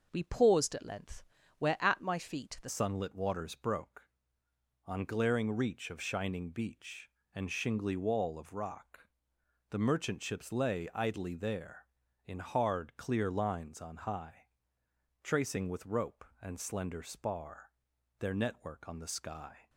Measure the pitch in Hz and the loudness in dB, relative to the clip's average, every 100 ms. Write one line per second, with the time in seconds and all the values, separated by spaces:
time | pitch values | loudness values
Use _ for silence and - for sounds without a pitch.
0 | _ 175 175 - 240 175 - - - 104 | _ -4 -4 8 10 10 6 -2 -8 -10
1 | - - - _ _ _ 151 - 190 - | -10 -14 -16 _ _ _ 2 4 4 4
2 | 185 175 - 147 - - - - 101 98 | 0 -2 -2 -6 -6 -10 -8 0 2 2
3 | 95 95 98 90 82 - 117 95 80 - | -2 0 0 0 -4 -4 0 0 -4 -18
4 | _ _ _ _ _ _ _ _ - 92 | _ _ _ _ _ _ _ _ -6 -4
5 | 92 110 117 120 110 107 127 85 - - | 0 4 4 4 4 2 0 0 -10 -6
6 | - 98 95 90 87 85 110 - - - | -2 0 0 -2 -4 -4 -4 -6 -14 -14
7 | - _ _ 98 98 - 123 110 101 95 | -16 _ _ -6 -4 -2 0 2 2 2
8 | 101 113 90 78 78 98 101 95 - - | 2 2 0 -4 -8 -6 -6 -8 -16 -20
9 | - _ _ _ _ _ _ 104 110 160 | -20 _ _ _ _ _ _ 2 4 2
10 | - 95 - 98 - 117 131 92 85 - | 0 -4 -4 -6 -4 0 2 0 -2 0
11 | 113 101 90 85 107 101 80 - _ _ | 0 0 -4 -2 -2 -2 -6 -16 _ _
12 | _ _ - 92 87 127 113 92 80 - | _ _ -10 -8 -2 2 2 2 -2 -10
13 | - 117 98 95 104 87 80 - 85 82 | 0 2 2 2 2 0 -6 -10 -10 -6
14 | - 98 80 - _ _ _ _ _ _ | -4 -4 -6 -16 _ _ _ _ _ _
15 | _ _ - 151 135 98 92 90 95 113 | _ _ 0 2 2 0 -2 -4 0 0
16 | 90 _ - _ 95 87 - 101 90 82 | 0 _ -20 _ -10 -8 -4 -2 -2 -4
17 | - - 107 90 73 - - _ _ _ | -10 -6 -4 -4 -8 -14 -18 _ _ _
18 | _ _ 98 95 117 - 82 76 - 82 | _ _ -2 2 0 -2 -12 -10 -10 -8
19 | 80 - - 78 71 - - | -6 -8 -8 -10 -12 -14 -20